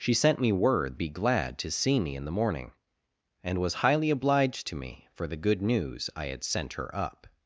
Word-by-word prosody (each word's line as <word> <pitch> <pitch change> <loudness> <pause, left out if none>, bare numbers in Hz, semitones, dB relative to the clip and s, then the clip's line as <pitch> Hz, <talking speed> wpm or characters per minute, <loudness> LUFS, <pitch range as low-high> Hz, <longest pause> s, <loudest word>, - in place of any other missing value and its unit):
She 120 - +2
sent 150 +6 +5
me 120 -4 +3
word 90 - +2
be 85 - -2
glad 65 -3 0
to 80 - -4
see 130 - +3
me 70 -6 -4
in 70 - -8
the 75 - -7
morning; 90 - -2 0.7
and 90 0 -3
was 90 -1 0
highly 150 +4 +3
obliged 140 -1 +2
to - - -5
me 65 -3 -11
for - - -5
the 80 - -7
good 100 +5 +1
news 100 - -1
I 75 - -5
had 65 -2 -8
sent - - -2
her - - -7
up. - - -5
90 Hz, 215 wpm, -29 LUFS, -, 0.7 s, sent